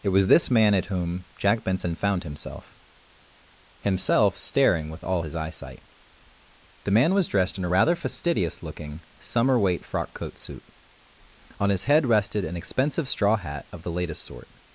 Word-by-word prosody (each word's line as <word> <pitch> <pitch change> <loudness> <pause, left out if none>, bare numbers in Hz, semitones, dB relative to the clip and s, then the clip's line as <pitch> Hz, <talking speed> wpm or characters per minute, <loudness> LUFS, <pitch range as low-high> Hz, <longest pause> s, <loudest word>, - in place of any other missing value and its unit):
It 100 - 0
was 95 0 +3
this 165 - +6
man 110 -4 +4
at 95 - 0
whom 90 -1 -4
Jack 100 +3 +1
Benson 95 -3 -1
found 100 0 -1
himself 75 -3 -7 1.1
himself 95 -2 +2
staring 80 -3 +2
with 80 - -11
all 90 -3 -1
his 80 0 -6
eyesight. 80 -1 -6 1.0
The 100 - -4
man 130 - +4
was 195 -3 +3
dressed 95 0 0
in 90 - -3
a - - -2
rather 95 - +3
fastidious 140 - +1
looking 75 +2 -9 0.2
summer 125 +2 +2
weight 95 -5 0
frock - - -5
coat - - -8
suit. - - -6 1.0
On 100 0 +2
his 95 -1 +2
head 145 +1 +4
rested 105 -3 +1
an 80 +3 -5
expensive 140 - 0
straw 105 -1 +2
hat 70 -9 -8
of 85 - -11
the 85 - -5
latest 85 -2 -1
sort. - - -8
95 Hz, 170 wpm, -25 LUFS, 85-110 Hz, 1.1 s, this